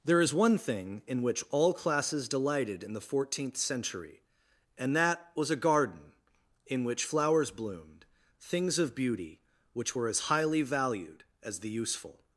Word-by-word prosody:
There 170 +3 +6
is 160 -4 +4
one 220 +5 +6
thing 100 - -6
in 125 -1 -3
which 120 -1 0
all 160 +6 +5
classes 150 -5 0
delighted 135 -7 -1
in 105 0 -10
the 105 -1 -9
fourteenth 135 +1 -2
century, 130 -4 -3 0.5
and 130 +3 -1
that 170 +1 +3
was 155 0 0
a 160 - 0
garden, 125 - +2 0.5
in 130 -2 -2
which 120 0 0
flowers 155 0 +3
bloomed, 85 -8 -11 0.3
things 175 -1 0
of 145 -9 +1
beauty 115 -11 -3 0.3
which 120 +2 -3
were 120 -2 0
as 110 +5 +1
highly 155 0 +3
valued 130 - -2 0.2
as - - -7
the 110 +1 -7
useful. 115 0 -4
135 Hz, 160 wpm, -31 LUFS, 110-155 Hz, 0.5 s, There